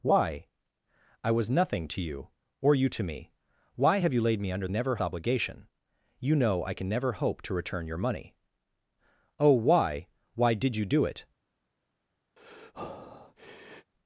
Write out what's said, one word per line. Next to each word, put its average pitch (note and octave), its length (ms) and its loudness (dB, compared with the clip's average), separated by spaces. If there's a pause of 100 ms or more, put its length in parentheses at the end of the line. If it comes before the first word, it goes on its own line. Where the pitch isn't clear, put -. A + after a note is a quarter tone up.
why? G#2+ 460 2 (760)
I A2+ 80 0
was A#2 180 2
nothing A#2+ 400 0
to - 120 -4
you, D2 280 -6 (320)
or C#3+ 140 4
you C3 140 2
to - 140 -2
me, D2+ 280 -6 (440)
why D#3+ 240 2
have F3 160 0
you A#2+ 80 2
laid A2+ 200 0
me G2 100 -2
under F#2+ 200 -4
never B2 300 -2
obligation, G#2+ 680 -4 (520)
you C#3+ 160 2
know G#2 280 2
I F#2+ 100 -4
can F#2+ 140 -4
never A#2+ 260 0
hope G#2+ 300 -2
to G2+ 100 -4
return F2 340 -4
your D#2+ 100 -4
money G2 380 -4 (1040)
oh! D3 100 8
why, A2 560 2 (280)
why A#2+ 180 4
did A2+ 220 0
you G#2+ 100 0
do B2+ 180 2
it?" - 220 -4 (2750)